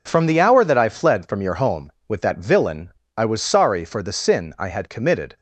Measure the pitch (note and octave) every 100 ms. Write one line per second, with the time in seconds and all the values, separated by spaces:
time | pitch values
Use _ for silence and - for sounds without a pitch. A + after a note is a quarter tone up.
0 | - E3 E3 D#3+ G3 C4 F#3+ B2 A2+ -
1 | E3 A2 F2 G2+ F#2+ F2 C3 E2 C#2+ _
2 | _ - G#2 F2 F#2 G3 G#2+ D#2 F2+ _
3 | _ - A2+ A2 - G3 D#3+ F#2 E2 G#2+
4 | F#2+ - - D#3 D#2+ - F#2+ G2+ F#2 -
5 | C3+ F3 C#2+ -